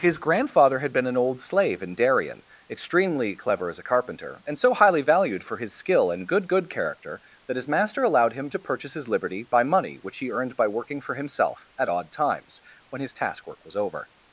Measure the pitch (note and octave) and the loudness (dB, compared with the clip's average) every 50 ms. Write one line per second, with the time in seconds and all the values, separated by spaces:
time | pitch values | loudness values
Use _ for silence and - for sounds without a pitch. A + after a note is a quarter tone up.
0 | - F3 D#3+ - - D#3 E3 G#3 C4+ D4 - E3+ C#3+ C3+ C3+ C3 D3 C#3 B2 C3 | 4 2 0 2 0 2 2 2 0 2 6 6 6 6 6 2 -2 0 0 0
1 | B2+ B2+ B2 B2+ B2 C3 C3 B2+ - - - F#3+ G3 C#3+ F#2 F2 F#2+ F2+ F2+ G2+ | 0 2 2 2 2 2 0 -4 -6 -2 0 2 2 2 0 -2 -6 -8 0 2
2 | A#2 C3+ C3+ A2 E2+ C#2 A#1 - _ _ - - _ _ A#2+ - - - - F3 | 2 4 4 2 0 -2 -10 -14 _ _ -20 -20 _ _ -8 -8 -6 0 2 2
3 | F#3+ F#3 D#3+ C#3 A#2+ G#2 F#2 - - - G2+ F2+ F#2 F2 D#2+ F2 - - B2 B2 | 2 2 0 -2 -2 -4 -4 -4 0 0 0 0 0 -6 -6 -8 -2 0 0 0
4 | - - E2+ - E2 - - - _ - D3 - - B3+ B3 - G#3 G3+ F3 D3+ | 0 -2 -10 -10 -12 -14 -14 -12 _ -8 -2 2 2 2 6 6 6 6 6 4
5 | C3+ C#3+ D#3 F#3 G3 C#3+ G2 F2+ - - A2+ F#2+ A#2 G#2 - - - - F#3 D3 | 4 4 4 4 4 0 -2 -4 -6 -8 -6 -6 -6 -6 -6 -6 0 2 4 4
6 | G#2 F2+ F2 F#2 F#2 F2+ E3+ G#3 F#3 F3+ F#3+ F#3+ F3+ - - A#2 F2 D#2 C#2+ _ | 4 2 0 -4 -2 0 0 0 0 2 0 0 0 -2 -4 -4 -2 -4 -4 _
7 | - D2+ D#2 - _ - - _ _ - B2+ B2+ B2 C#3+ D3+ E3+ G#3 G#3+ - C4+ | -10 -12 -12 -12 _ -20 -20 _ _ -6 -6 -6 -2 0 0 0 0 0 0 0
8 | C4 A3 D#3 B2+ A#2 A2+ A2 C3 C#3 C#3+ - F3+ - - C3+ A#2+ - C#3 - A#2 | 0 4 4 4 4 4 2 -4 -8 -6 -8 -8 -4 -4 -6 -4 -6 -10 -10 -10
9 | G#2 A2 G#2+ F#2+ F2+ E2+ F#2 G2+ A#2 _ - A#2+ B2 C#3+ F3 F#3+ C3 E2 C#2 C#2 | -4 -2 -2 -2 0 -4 -6 -8 -4 _ 2 2 4 4 2 0 0 -2 -10 -10
10 | - G2 - - C3 B2+ G#2 A#2 B2+ B2+ A#2+ - A2+ G#2+ G2+ A#2 A#2 - C#3+ C#3+ | -12 -12 -10 -8 -8 -4 -4 -4 -4 -4 0 0 0 0 0 -4 -6 -6 -10 -10
11 | - - B2+ C3 C#3+ D3 - - G2+ C#2+ - - - _ _ - C3 - F2 F2+ | -6 -8 -6 -6 -6 -6 0 0 0 0 -2 -8 -16 _ _ -4 -2 0 0 -2
12 | F2 - - - D3 C#3 G2 D2 - - - - _ - - - _ _ - C3 | -4 -6 -4 -2 0 0 0 -4 -6 -14 -18 -18 _ -20 -20 -20 _ _ -8 -8
13 | C#3 B2 - - C3+ G2+ - - _ E2 - _ _ D#2+ E2 G2+ G#2 F#2 D#2 C#2+ | -6 -6 -4 -4 -4 -4 -4 -6 _ -14 -14 _ _ -8 -4 -2 -2 -2 -4 -8
14 | - _ _ _ _ _ | -10 _ _ _ _ _